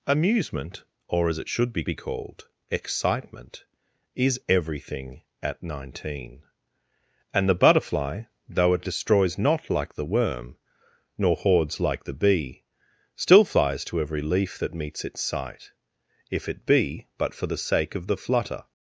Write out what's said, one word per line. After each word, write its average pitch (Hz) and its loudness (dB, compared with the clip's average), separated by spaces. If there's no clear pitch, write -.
Amusement, 147 0
or 87 2
as 80 0
it - -6
should 123 -2
be 98 -4
be 85 -4
called, - -8
excitement, - -4
is 127 0
everything 76 -2
at 73 -6
nineteen; 69 -8
and 98 2
the 90 4
butterfly, 101 2
though 90 2
it 87 0
destroys 95 2
not 139 0
like 76 -2
the 76 -4
worm, 76 -2
nor 90 4
hoards 85 2
like 76 -2
the 73 -6
bee, 80 0
still 196 8
flies 71 2
to 82 -2
every 76 -2
leaf 90 0
that 82 -4
meets 76 -6
its - -8
sight, 67 -8
if 90 -4
it 85 -8
be 98 0
but 73 -2
for - -4
the 80 -2
sake 82 -2
of 90 -6
the 101 0
flutter. - -2